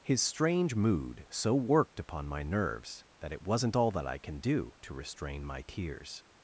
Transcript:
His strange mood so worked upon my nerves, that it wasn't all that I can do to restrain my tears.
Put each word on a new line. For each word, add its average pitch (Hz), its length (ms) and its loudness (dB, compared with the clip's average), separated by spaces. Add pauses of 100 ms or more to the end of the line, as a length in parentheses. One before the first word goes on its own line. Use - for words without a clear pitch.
His 131 180 4
strange 170 540 2
mood 73 540 2
so - 240 0
worked 139 460 4
upon 76 280 -6
my 73 140 -4
nerves, 73 640 -2 (140)
that 73 120 -8
it 78 120 -10
wasn't 120 320 0
all 117 160 4
that 80 160 -2
I 65 100 -4
can 73 220 -8
do 73 440 -2
to - 120 -12
restrain 71 500 -8
my 67 180 -8
tears. - 640 -8 (200)